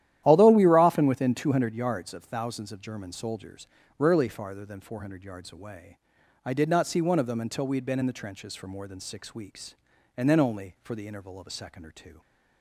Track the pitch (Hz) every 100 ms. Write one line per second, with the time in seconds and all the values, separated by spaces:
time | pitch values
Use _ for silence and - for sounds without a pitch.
0 | _ _ 139 160 226 220 185 165 170 -
1 | 143 123 127 120 156 135 117 110 123 110
2 | 104 90 - 117 117 113 104 101 110 107
3 | 92 - 117 113 - - - _ _ _
4 | 147 175 117 - 98 98 104 98 - 110
5 | 104 92 98 90 90 82 104 92 90 _
6 | _ _ _ _ 127 127 151 170 151 175
7 | 165 180 120 117 113 - 135 135 127 131
8 | 127 120 107 95 104 - 95 98 98 95
9 | - 101 - 113 98 - - _ _ _
10 | _ - 127 160 131 104 98 _ - 113
11 | 104 104 95 95 85 - 90 - 80 -
12 | 90 78 _ _ _ _